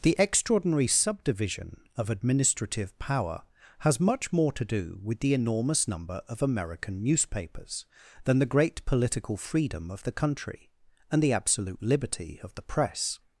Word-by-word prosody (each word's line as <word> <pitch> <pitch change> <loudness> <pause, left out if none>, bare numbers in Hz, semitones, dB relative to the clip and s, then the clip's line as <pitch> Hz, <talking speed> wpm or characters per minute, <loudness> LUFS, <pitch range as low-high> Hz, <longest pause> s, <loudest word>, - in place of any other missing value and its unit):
The 165 +1 +5
extraordinary 190 - +4
subdivision 110 - +1
of 115 -1 -4
administrative 115 -3 +1
power 130 - -3 0.4
has 155 0 +3
much 210 +3 +1
more 160 -4 +4
to 125 - -4
do 100 -3 -5
with 110 +1 -4
the 140 +2 +3
enormous 120 +5 +2
number 90 -2 -7
of 115 -1 -10
American 100 - -3
newspapers 130 - -1 0.4
than 130 0 +4
the 135 -3 +2
great 150 +4 +3
political 120 -5 0
freedom 95 - -3
of 95 0 -11
the 125 - -4
country 145 0 -4 0.4
and 155 0 +4
the 145 -4 +4
absolute 95 -3 +1
liberty 110 - -1
of - - -15
the - - -12
press. - - -1
125 Hz, 150 wpm, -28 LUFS, 100-150 Hz, 0.4 s, The